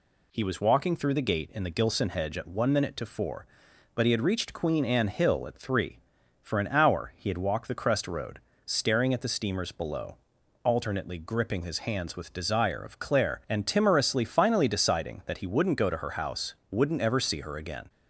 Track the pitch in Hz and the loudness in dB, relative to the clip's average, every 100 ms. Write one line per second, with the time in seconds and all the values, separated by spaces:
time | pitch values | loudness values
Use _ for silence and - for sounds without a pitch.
0 | _ _ _ - 98 90 104 135 180 165 | _ _ _ -2 -2 2 4 4 2 0
1 | 143 139 117 82 73 - 90 82 110 - | 0 0 2 0 -2 -6 -4 0 0 2
2 | 117 90 78 80 80 95 123 143 139 - | -2 -2 -4 -6 -6 -2 2 2 0 -4
3 | 113 - 87 - - - - - _ - | -10 -4 -4 -6 -14 -20 -20 -20 _ 0
4 | 117 117 139 226 - - 165 160 117 123 | 2 4 2 0 -4 -2 0 2 2 2
5 | 104 - 165 76 62 - - 127 87 - | 0 2 2 2 -2 -12 -2 0 0 -8
6 | _ _ _ _ - 104 101 143 156 82 | _ _ _ _ -2 0 2 6 6 4
7 | 57 - 101 87 98 110 - 123 127 107 | -2 -6 -4 -2 0 -2 -4 -2 0 0
8 | - 82 58 - _ _ - - - 110 | -2 -6 -6 -12 _ _ -6 -2 2 4
9 | 131 123 120 - 104 95 87 - 80 71 | 2 0 -2 -4 -2 -2 -4 -6 -4 -4
10 | 50 - _ _ _ _ 123 120 113 98 | -8 -14 _ _ _ _ 0 0 -2 -4
11 | - 87 82 113 110 95 87 80 - 101 | -6 -10 -4 -2 -2 -2 -4 -6 -4 -4
12 | 85 - 87 - 90 107 107 60 50 - | -4 -8 -8 -8 -2 0 0 -2 -10 -12
13 | - 139 95 62 - 107 101 208 214 160 | 0 2 2 -4 -4 -2 0 2 4 4
14 | - 135 113 - 208 226 131 98 - 85 | 4 0 2 2 4 4 2 2 2 0
15 | 67 53 - 85 92 110 185 147 98 80 | -2 -10 -8 -6 -2 0 0 2 0 0
16 | 73 - 73 - - - _ 101 147 160 | -4 -4 -6 -6 -10 -12 _ 0 0 2
17 | 110 127 - 76 73 73 80 67 - _ | 0 0 -2 -4 -6 -10 -8 -12 -14 _